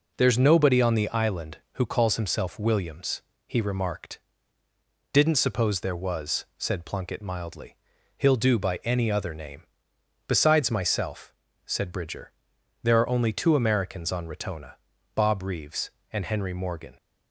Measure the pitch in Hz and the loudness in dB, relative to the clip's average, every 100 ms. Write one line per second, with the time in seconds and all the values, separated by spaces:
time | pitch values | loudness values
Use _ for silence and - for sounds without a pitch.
0 | _ - 127 117 131 165 139 127 120 113 | _ 2 4 6 6 6 6 6 4 2
1 | 107 113 110 90 80 - _ - 123 - | 2 0 0 -2 -8 -12 _ -4 -2 2
2 | 113 - 104 - 92 - 107 107 85 78 | 2 0 -2 -2 -4 -2 0 0 -2 -8
3 | - - _ _ _ 120 101 95 92 78 | -8 -10 _ _ _ -2 0 -2 -2 -4
4 | - - _ _ _ _ _ _ _ _ | -12 -20 _ _ _ _ _ _ _ _
5 | _ 139 147 151 127 - 110 98 98 87 | _ 2 4 2 0 2 0 0 -4 -4
6 | 92 85 76 - - _ - 92 - 98 | -4 -4 -4 -6 -8 _ -4 -4 -4 -6
7 | 90 90 101 90 85 78 67 _ _ _ | -6 -8 -6 -6 -6 -10 -16 _ _ _
8 | _ _ 135 127 131 113 95 90 117 123 | _ _ 2 4 4 2 0 -2 -2 0
9 | 113 104 92 78 76 71 _ _ _ _ | 2 0 -2 -8 -10 -14 _ _ _ _
10 | _ _ - 117 156 156 131 110 90 - | _ _ -2 2 4 4 2 -2 0 -2
11 | 82 71 - _ _ _ - - 92 92 | -4 -8 -20 _ _ _ -10 -4 -4 -4
12 | 80 71 - _ _ _ _ _ 117 113 | -6 -10 -14 _ _ _ _ _ 2 4
13 | 120 123 117 107 170 147 113 104 95 92 | 4 2 0 2 2 4 4 2 -2 -6
14 | 82 90 82 78 - 80 69 - _ _ | -6 -4 -6 -8 -8 -8 -12 -20 _ _
15 | _ - 107 104 92 85 71 - - _ | _ 0 0 0 -2 -6 -6 -8 -10 _
16 | _ 107 92 107 95 90 92 82 69 - | _ -6 -2 -2 -2 -2 -4 -4 -10 -18
17 | _ _ _ | _ _ _